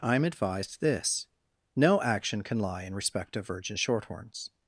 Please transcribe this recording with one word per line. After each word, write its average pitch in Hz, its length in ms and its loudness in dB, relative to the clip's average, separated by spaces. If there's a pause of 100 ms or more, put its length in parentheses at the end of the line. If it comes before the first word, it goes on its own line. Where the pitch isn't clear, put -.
I 120 120 4
am 143 100 4
advised 98 560 -2
this - 460 0 (480)
no 175 260 6
action 110 400 0
can 113 180 -2
lie 92 240 -2
in 95 120 -8
respect - 420 -4
of 101 80 -6
virgin 92 320 -8
Shorthorns. 113 760 -4 (180)